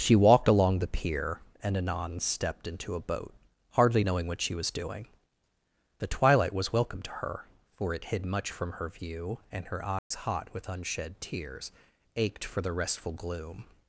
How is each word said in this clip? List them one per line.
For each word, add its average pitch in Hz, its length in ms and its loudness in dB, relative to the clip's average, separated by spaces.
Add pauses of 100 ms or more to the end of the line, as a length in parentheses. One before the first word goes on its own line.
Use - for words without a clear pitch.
She 117 120 8
walked 104 320 8
along 95 320 6
the 90 80 -2
pier 78 540 -2 (200)
and 98 160 0
anon 87 420 -4
stepped - 460 -4
into 85 300 -6
a 82 100 -6
boat, - 300 -6 (380)
hardly 120 300 6
knowing 90 280 0
what 87 120 -4
she - 140 -4
was 85 160 -4
doing: 101 380 -8 (920)
the - 60 -4
twilight 127 460 4
was 95 180 -2
welcome - 300 0
to - 100 -12
her, - 360 -8 (260)
for 87 220 -2
it - 180 -6
hid 92 100 -2
much 95 280 -2
from 87 220 -6
her 82 180 -6
view 85 480 -8 (120)
and 98 180 -8
her 92 140 -6
eyes - 460 -6
hot 90 240 -4
with - 160 -8
unshed 90 500 -8
tears 71 520 -10 (460)
ached 110 260 0
for - 180 -4
the 90 120 -2
restful 85 400 -4
gloom. 85 540 -8 (220)